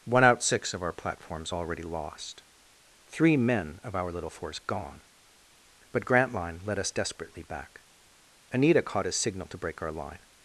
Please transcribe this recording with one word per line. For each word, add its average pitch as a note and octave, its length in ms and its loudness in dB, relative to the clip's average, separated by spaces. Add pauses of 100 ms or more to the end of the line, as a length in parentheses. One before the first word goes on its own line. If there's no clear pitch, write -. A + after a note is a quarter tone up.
One B2+ 180 6
out B2 180 8
six - 320 0
of F2+ 80 -8
our E2+ 120 -2
platforms E2 600 -8
already E2 320 -4
lost! D#2+ 600 -10 (640)
Three D#3+ 280 4
men G#2+ 460 0
of G#2 120 -10
our F2+ 160 -2
little E2 180 -6
force - 300 -10
gone! D2 440 -8 (920)
But B2 140 -2
Grantline G#2 580 2
led G2+ 140 -2
us F#2+ 140 -4
desperately - 540 -6
back. - 380 -12 (680)
Anita C#3 300 6
caught F#2+ 240 -2
his F2+ 100 -2
signal F#2+ 320 -2
to F2+ 100 -14
break E2+ 240 -6
our D#2+ 100 -4
line. D2+ 280 -10 (240)